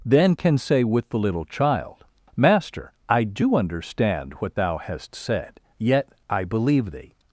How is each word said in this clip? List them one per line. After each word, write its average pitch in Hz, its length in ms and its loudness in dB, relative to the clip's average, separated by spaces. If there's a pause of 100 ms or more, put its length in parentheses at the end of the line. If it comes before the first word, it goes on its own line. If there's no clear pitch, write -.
Then 160 300 4
can 156 220 2
say 131 260 2
with 117 260 0
the 117 100 -2
little 87 260 -2
child: 135 600 -2 (300)
"Master, - 580 0 (140)
I 117 160 2
do 196 320 0
understand 85 840 -2
what 95 180 -6
thou 87 240 -2
hast - 360 -10
said, - 460 -6 (180)
yet 131 340 0 (180)
I 98 140 0
believe 113 480 0
thee." 65 220 -18 (180)